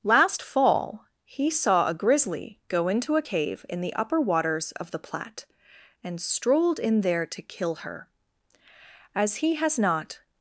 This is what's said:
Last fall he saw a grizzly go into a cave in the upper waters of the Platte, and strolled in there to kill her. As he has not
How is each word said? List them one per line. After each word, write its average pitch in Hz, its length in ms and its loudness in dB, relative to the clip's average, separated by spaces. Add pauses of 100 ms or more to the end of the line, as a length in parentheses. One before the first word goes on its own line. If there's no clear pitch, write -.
Last 262 400 4
fall - 640 2 (200)
he 294 260 -2
saw 190 380 2
a 165 60 -2
grizzly 208 720 0
go 175 200 0
into 247 280 0
a 311 60 2
cave 160 480 -4
in 175 120 -6
the 180 140 -4
upper 311 260 0
waters 160 520 0
of - 180 -10
the 165 80 -6
Platte, - 460 -12 (580)
and 175 180 -8
strolled 320 580 0
in 220 220 2
there 170 260 0
to - 160 -14
kill 170 340 -6
her. - 320 -12 (1080)
As 208 200 0
he 320 180 0
has 302 240 -2
not 165 420 0 (200)